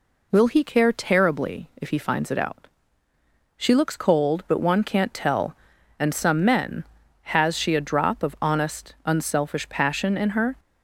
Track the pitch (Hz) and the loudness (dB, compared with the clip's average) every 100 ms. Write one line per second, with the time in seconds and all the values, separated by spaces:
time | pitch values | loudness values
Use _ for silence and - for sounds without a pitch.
0 | _ _ _ 196 233 302 285 233 233 233 | _ _ _ 4 4 2 2 2 2 0
1 | - 185 185 143 131 90 - - 147 147 | 0 2 4 0 -6 -6 -14 -12 -6 -4
2 | - 127 151 135 - - _ _ _ _ | -2 -4 -2 -4 -4 -8 _ _ _ _
3 | _ _ _ _ _ _ - 254 311 - | _ _ _ _ _ _ 2 2 2 -2
4 | - 156 147 165 - 151 165 185 214 196 | 2 2 2 -2 -2 0 2 0 0 -2
5 | 185 - 151 123 - - _ _ _ _ | -2 -2 -2 -2 -4 -8 _ _ _ _
6 | 151 - 175 156 202 233 - - - _ | -2 0 0 2 2 2 -2 -10 -12 _
7 | _ _ - 160 156 165 - 156 147 147 | _ _ -2 2 2 0 -2 -2 0 0
8 | 165 233 147 - 156 151 151 - - - | 0 -2 -6 -4 -2 0 -2 -6 -18 -10
9 | - 160 - 147 147 151 - - 143 - | -2 -2 0 -4 -2 -6 -8 0 0 0
10 | 190 196 208 208 233 269 _ _ | -2 -2 -2 -2 -4 -6 _ _